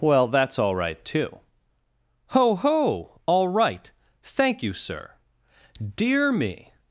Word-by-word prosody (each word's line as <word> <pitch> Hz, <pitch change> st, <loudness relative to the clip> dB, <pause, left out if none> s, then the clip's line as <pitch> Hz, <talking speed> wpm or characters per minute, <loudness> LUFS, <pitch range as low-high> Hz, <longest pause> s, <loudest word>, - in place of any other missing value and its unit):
"Well 140 Hz, -5 st, +5 dB
that's 135 Hz, +2 st, +1 dB
all 95 Hz, -2 st, +1 dB
right 85 Hz, -3 st, -4 dB
too." -, -, -3 dB, 0.9 s
"Ho, 250 Hz, -4 st, +4 dB
ho! 290 Hz, -, 0 dB
All 185 Hz, +3 st, +3 dB
right! 215 Hz, +5 st, 0 dB, 0.3 s
Thank 265 Hz, -, 0 dB
you, 105 Hz, -4 st, -3 dB
sir. -, -, -7 dB, 0.8 s
Dear 275 Hz, +5 st, +3 dB
me!" 105 Hz, -, -4 dB
185 Hz, 120 wpm, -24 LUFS, -, 0.9 s, Well